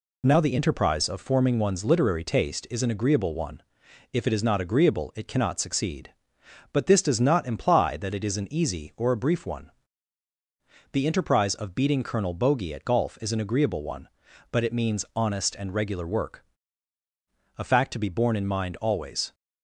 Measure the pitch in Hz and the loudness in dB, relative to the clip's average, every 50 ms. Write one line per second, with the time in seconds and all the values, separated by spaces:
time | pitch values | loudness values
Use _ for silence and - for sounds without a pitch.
0 | _ _ _ _ - 131 143 170 156 143 127 - - 170 - - 107 82 78 78 | _ _ _ _ 2 4 4 4 4 2 0 2 0 0 2 2 2 2 2 0
1 | - - 95 95 - - 131 131 127 127 123 113 107 101 95 87 98 110 160 170 | -2 -4 -4 -8 -2 0 2 2 4 2 2 2 2 0 0 -2 2 2 2 4
2 | 151 107 87 82 82 - - 131 85 73 - - - - 123 113 127 120 113 95 | 4 2 2 0 -2 0 0 0 0 0 -4 -10 -8 -6 -4 -2 -2 -2 -2 0
3 | 113 135 151 127 104 85 78 78 80 73 78 73 _ _ _ _ _ - - - | 2 2 2 2 2 0 -2 -4 -6 -6 -8 -16 _ _ _ _ _ -20 -20 -20
4 | - _ - 123 - 123 110 104 104 117 104 95 92 87 104 135 175 160 104 98 | -20 _ -4 -2 0 0 0 2 2 2 0 0 0 0 2 4 4 4 2 0
5 | 73 - _ - 104 - - 151 117 90 85 - - 87 - - 107 92 73 65 | -6 -6 _ -12 -12 -4 -2 0 0 0 -2 -6 -6 -6 -4 -4 -4 -4 -6 -8
6 | - - _ _ _ _ _ _ _ - - - - _ - 147 135 - 196 - | -14 -18 _ _ _ _ _ _ _ -20 -20 -20 -20 _ -2 -2 4 6 4 6
7 | - 156 123 104 120 135 165 175 - 123 113 - - 185 175 135 90 69 69 80 | 6 0 2 4 4 4 4 2 0 -2 -6 -2 2 4 6 6 4 2 -2 -4
8 | 95 95 101 98 95 107 92 104 98 - 147 160 170 123 90 80 76 78 _ - | -6 -4 -4 -2 -4 -4 -4 -4 -6 -4 -2 -2 -2 -2 -2 -6 -8 -12 _ -2
9 | 117 123 127 107 117 147 175 170 - 98 78 69 71 - _ _ _ _ _ _ | 0 0 0 0 0 0 0 0 -2 -8 -8 -8 -10 -18 _ _ _ _ _ _
10 | _ _ _ _ _ _ _ _ _ _ _ _ _ _ - - _ _ - 139 | _ _ _ _ _ _ _ _ _ _ _ _ _ _ -20 -20 _ _ -2 0
11 | 131 156 160 196 160 - 139 113 101 101 - - 107 95 87 - 135 143 147 135 | 0 0 0 -2 0 2 2 2 2 2 -2 -4 -8 -6 -2 0 0 2 2 0
12 | - - - 113 101 90 87 87 120 135 147 123 95 80 73 - _ - 120 117 | -2 -2 -2 -2 -2 -2 -2 0 2 2 2 0 -2 -6 -8 -8 _ 0 0 0
13 | 80 64 - - - 101 113 110 107 98 113 139 151 113 92 78 76 73 65 69 | 0 -2 -6 -8 -6 -4 -4 -4 -2 -2 0 0 0 0 -2 -4 -6 -8 -10 -10
14 | 73 _ _ _ _ _ - - - _ - 120 117 113 117 117 117 113 107 101 | -14 _ _ _ _ _ -20 -20 -14 _ -2 0 0 0 -2 0 0 0 0 -2
15 | - - _ 113 113 107 101 98 95 - - - 101 95 90 107 107 101 101 87 | -4 -6 _ -2 0 0 0 -2 -4 -6 -6 -6 -8 -4 -2 -2 -2 -2 -4 -6
16 | 85 85 101 110 80 - - - _ _ _ _ _ _ _ _ _ _ _ _ | -4 -2 -2 -4 -4 -4 -10 -20 _ _ _ _ _ _ _ _ _ _ _ _
17 | _ _ _ _ _ _ _ _ _ _ _ - 104 - 131 123 131 - - 117 | _ _ _ _ _ _ _ _ _ _ _ -12 0 2 2 2 2 2 -2 -4
18 | 104 98 85 113 117 120 110 104 98 98 98 95 92 92 87 - 110 113 104 87 | -2 -2 0 0 0 2 2 0 0 0 -2 -2 -2 -4 -6 -4 -2 -2 -2 -2
19 | 73 67 57 - - - _ _ _ _ _ _ | -4 -6 -6 -6 -6 -6 _ _ _ _ _ _